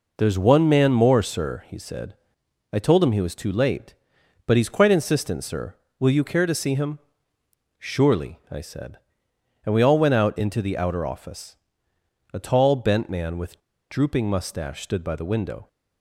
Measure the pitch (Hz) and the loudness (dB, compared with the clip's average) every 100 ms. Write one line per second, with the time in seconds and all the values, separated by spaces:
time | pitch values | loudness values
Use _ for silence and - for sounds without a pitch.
0 | _ - 107 95 98 147 160 147 139 123 | _ -2 0 2 4 6 6 4 4 6
1 | 117 127 95 - 73 62 - - - 64 | 6 4 2 -4 -6 -8 -12 -16 -12 -12
2 | 58 - _ _ _ _ _ 107 - 180 | -12 -16 _ _ _ _ _ -4 2 4
3 | 160 104 87 - 104 95 135 85 - _ | 4 2 -2 -4 -4 -2 -2 -2 -10 _
4 | _ _ _ _ - 120 113 - 208 180 | _ _ _ _ 0 2 2 2 4 4
5 | - 147 - 76 - 76 58 - _ _ | 0 -4 -2 -8 -8 -8 -10 -14 _ _
6 | 131 143 139 170 175 151 143 135 147 147 | 0 2 0 -2 -2 -2 -2 -2 -4 -8
7 | _ _ _ _ _ _ _ _ - - | _ _ _ _ _ _ _ _ -8 2
8 | 143 98 69 87 _ 76 - - 64 - | 2 2 -4 -14 _ -12 -12 -14 -14 -18
9 | _ _ _ _ _ _ - 110 123 156 | _ _ _ _ _ _ -2 2 4 4
10 | 151 123 107 - 104 113 98 - 90 87 | 2 2 2 0 -4 -2 -4 -4 -4 -4
11 | 73 - - - - _ _ _ _ _ | -6 -8 -14 -18 -20 _ _ _ _ _
12 | _ _ _ 101 - 127 139 139 113 107 | _ _ _ -12 0 2 4 2 2 0
13 | - 90 82 87 87 - _ _ _ - | -2 -6 -4 -6 -8 -12 _ _ _ -2
14 | 147 139 107 98 - - 71 71 - 98 | -2 0 0 -2 -4 -10 -10 -12 -6 -6
15 | 85 78 85 113 92 - - _ _ _ | -4 -6 -4 -4 -4 -10 -16 _ _ _